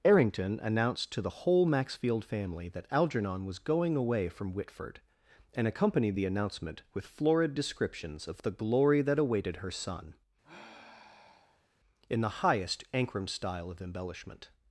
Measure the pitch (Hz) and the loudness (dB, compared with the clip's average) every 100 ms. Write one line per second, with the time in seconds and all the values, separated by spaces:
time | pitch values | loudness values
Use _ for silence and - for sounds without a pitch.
0 | 180 202 113 - 95 107 110 110 117 - | 8 8 6 2 -2 -2 0 2 2 0
1 | - - 95 - - 180 180 143 127 - | -6 -4 -4 -2 2 4 4 2 0 -4
2 | 123 113 - 107 95 85 87 - - 139 | -2 -2 -2 -4 -4 -6 -8 -10 -2 0
3 | 165 123 98 92 95 92 - 160 170 151 | 2 0 -2 -2 -6 -6 -2 0 2 0
4 | 120 117 87 - 98 92 - - - - | 0 0 -2 -4 -6 -6 -8 -10 -14 -14
5 | _ _ _ - _ - 113 - 208 151 | _ _ _ -20 _ -2 -2 2 2 4
6 | 110 98 95 98 104 - 82 - _ 98 | 2 2 0 0 -2 -4 -10 -10 _ -10
7 | - - 151 160 165 139 135 - 101 - | -10 -2 2 2 2 -2 -6 -2 -4 -4
8 | 82 76 - 87 113 92 110 123 143 147 | -10 -10 -12 -6 -6 -4 0 4 6 4
9 | 139 143 143 107 98 82 92 - - 85 | 4 2 2 0 -2 -6 -10 -8 -8 -10
10 | 78 - _ _ _ - - - - - | -12 -20 _ _ _ -20 -20 -20 -20 -20
11 | - - - - _ _ _ _ _ _ | -20 -20 -20 -20 _ _ _ _ _ _
12 | _ 120 110 - 185 120 87 - - 127 | _ 0 0 0 2 2 -2 -8 -4 -2
13 | 123 101 95 - 98 90 87 87 92 90 | -2 -2 -6 -6 -6 -6 -8 -10 -10 -8
14 | 90 82 - - - _ _ | -8 -10 -14 -16 -20 _ _